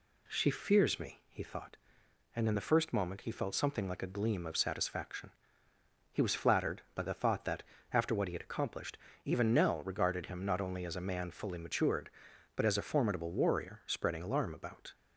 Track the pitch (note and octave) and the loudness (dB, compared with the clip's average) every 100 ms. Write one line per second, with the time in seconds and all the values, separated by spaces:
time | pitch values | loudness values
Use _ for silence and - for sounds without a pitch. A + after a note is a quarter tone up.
0 | _ _ - - D3 - - G3+ E3 - | _ _ -8 0 0 0 4 6 6 2
1 | D2+ - _ - - - - - _ _ | -6 -10 _ -10 -8 -8 -10 -20 _ _
2 | _ _ _ - A2+ G#2+ - D#3+ - A2+ | _ _ _ 0 2 2 4 4 4 0
3 | F2+ G2 - - G2 - C#3 - F#2+ F2+ | 0 -4 -8 -2 -2 0 0 0 -2 -2
4 | F#2 G2 A2+ G2 E2 - - E2+ - - | -4 -2 0 0 -2 -2 -2 -2 -4 -6
5 | - - - _ _ _ _ _ _ _ | -8 -10 -12 _ _ _ _ _ _ _
6 | _ - A2+ - B2 G2+ E2+ F#2+ - - | _ 0 0 2 4 4 2 -6 -8 -6
7 | F#2 F2+ A#2 G2+ - E2+ - - _ A#2+ | -4 0 0 0 -2 -6 -8 -20 _ 0
8 | - G#2 F#2 F2 - - C#3+ - - - | 2 0 0 -4 -6 -4 -4 -4 -10 -12
9 | - - - B2 A2+ B2 F3+ E2 F2 F#2+ | -20 -10 -2 2 4 4 4 0 -2 2
10 | F2+ F2+ E2 F2+ G2 F#2 F#2 F#2 F2 E2+ | 2 2 -4 -4 0 0 0 -2 -4 -2
11 | F#2 F2+ F2 - G#2 F2 E2 - D#3 E2 | -2 -2 -4 -4 -6 -4 -6 0 2 2
12 | D2 - - - _ - A2 G2+ - D3+ | -4 -20 -20 -20 _ 0 2 2 0 2
13 | A2 F2+ E2+ F#2+ E3+ F#2+ - A2 - - | 2 0 -2 2 2 2 -2 -12 -8 -2
14 | F#2 E2 F2+ C#3 G2+ D#2 F2+ - - - | -2 -2 -2 -2 -2 -6 -10 -10 -18 -20
15 | _ | _